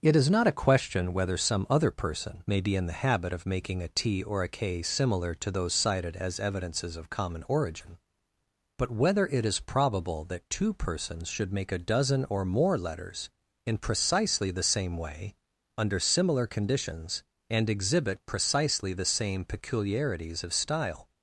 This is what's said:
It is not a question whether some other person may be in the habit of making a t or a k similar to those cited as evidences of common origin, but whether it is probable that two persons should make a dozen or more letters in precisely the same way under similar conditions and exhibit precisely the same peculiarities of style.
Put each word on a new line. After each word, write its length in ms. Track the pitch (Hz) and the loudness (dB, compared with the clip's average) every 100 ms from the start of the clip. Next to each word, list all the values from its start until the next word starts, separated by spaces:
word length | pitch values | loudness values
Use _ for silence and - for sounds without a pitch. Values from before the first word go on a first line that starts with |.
It 140 | 156 | 6
is 160 | 151 135 | 6 6
not 160 | 214 233 | 6 4
a 100 | - | 4
question 560 | - 131 - 95 90 | 6 6 4 0 0
whether 240 | 90 92 90 | 0 0 2
some 300 | - 101 98 | 2 2 4
other 220 | 147 151 | 4 4
person 500 | - - - - - - | 0 -4 -4 -8 -8 0
may 120 | 98 | 0
be 160 | 95 | 2
in 120 | 95 87 | 0 0
the 140 | 85 | 0
habit 300 | 135 110 87 | 0 2 0
of 140 | 90 | -4
making 380 | 95 92 - 92 | -2 -2 -2 -4
a 40 | 87 | -2
t 360 | - 117 95 | -2 0 0
or 180 | 107 101 | 0 -2
a 60 | 90 | -2
k 340 | - 104 87 | -2 -4 -2
similar 540 | 82 - 135 95 87 | -4 0 2 2 0
to 160 | 80 - | -2 -2
those 240 | 95 87 | 0 0
cited 400 | - 113 95 87 | 2 2 0 -2
as 240 | 87 92 90 | -4 -6 -2
evidences 580 | 101 95 90 - 90 82 | -2 -2 -4 -6 -6 -8
of 140 | 80 | -6
common 320 | - 92 82 - | -4 -4 -4 -2
origin, 520 | 143 107 80 - 87 _ _ _ _ _ _ _ - | 0 0 -6 -14 -20 _ _ _ _ _ _ _ -4
but 120 | 123 | -2
whether 380 | 110 156 202 190 | 2 2 4 2
it 180 | 127 | 2
is 140 | 110 - | 2 0
probable 680 | - 139 139 101 87 80 | 0 2 4 2 -2 -4
that 240 | 85 90 _ | -4 -8 _
two 240 | - 214 | -2 -2
persons 540 | 202 - 80 - 82 85 | 0 -2 -2 -6 -8 -6
should 260 | - 98 | -4 -2
make 180 | 98 95 | -2 -2
a 60 | 90 | -4
dozen 480 | 87 117 135 135 - | 0 2 4 2 2
or 160 | 98 | 0
more 320 | 92 101 180 147 | 2 4 4 2
letters 520 | 87 80 90 - - _ _ _ | -2 -6 -10 -12 -14 _ _ _
in 120 | - 110 | -4 -2
precisely 760 | - 107 - 185 220 - 98 | -2 0 2 2 2 0 -2
the 120 | 90 | 0
same 340 | 90 - 92 82 | 0 0 -2 -4
way 380 | 80 78 101 - _ _ _ - | -6 -8 -12 -14 _ _ _ -2
under 220 | 107 95 | 0 0
similar 480 | - - 185 135 120 | 2 2 4 2 0
conditions 760 | - 101 139 - 82 82 - _ _ _ | -2 0 0 -2 -8 -8 -10 _ _ _
and 200 | 113 110 | 0 0
exhibit 560 | 101 95 165 113 95 | 0 2 2 0 -6
precisely 680 | - 98 - 139 151 - 98 | -6 -4 0 2 2 0 -2
the 120 | 92 | -2
same 380 | 92 - 104 95 | -2 0 -2 -2
peculiarities 1040 | 90 - - 117 101 107 147 85 82 82 | -4 -8 -2 -2 0 0 -2 -4 -6 -8
of 80 | 87 | -4
style. 560 | - - 156 117 76 - _ | -4 -2 -2 -2 -6 -14 _